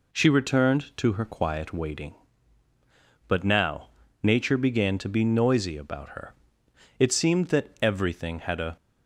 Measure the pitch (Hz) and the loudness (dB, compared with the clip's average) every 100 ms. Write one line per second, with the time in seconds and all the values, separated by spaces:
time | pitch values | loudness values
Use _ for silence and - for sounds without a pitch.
0 | _ - 156 139 131 135 131 139 - - | _ 2 4 4 2 2 2 2 -4 -2
1 | 120 98 110 - 82 78 78 82 80 73 | -2 0 -6 -4 -4 -4 -6 -6 -6 -8
2 | 76 - _ _ _ _ _ _ _ _ | -12 -16 _ _ _ _ _ _ _ _
3 | _ _ _ 92 98 104 85 71 - _ | _ _ _ 0 2 2 2 -4 -14 _
4 | _ _ 104 120 - 135 131 117 98 95 | _ _ 2 2 2 0 0 0 0 -2
5 | 101 110 113 113 120 127 92 76 71 71 | -2 0 2 2 2 2 -2 -8 -10 -12
6 | 69 - - _ _ _ _ _ - _ | -12 -16 -16 _ _ _ _ _ -20 _
7 | 131 - 165 175 180 147 - _ 110 98 | 0 2 2 2 2 0 -2 _ 0 2
8 | 92 82 82 82 - 82 82 82 _ _ | -2 -2 -8 -8 -6 -6 -6 -10 _ _